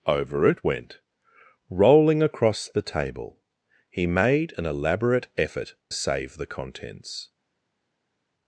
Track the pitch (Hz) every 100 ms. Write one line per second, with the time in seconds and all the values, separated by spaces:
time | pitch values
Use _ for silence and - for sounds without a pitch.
0 | - 73 67 71 98 170 82 64 60 -
1 | _ _ _ _ - _ _ 90 104 151
2 | 156 156 156 - 113 104 - - - 80
3 | 69 62 55 _ _ _ _ _ _ -
4 | 87 90 113 147 165 - 82 73 78 95
5 | 120 123 - - 76 - - _ _ -
6 | - 69 65 76 71 - 65 - 60 50
7 | - - - _ _ _ _ _ _ _
8 | _ _ _ _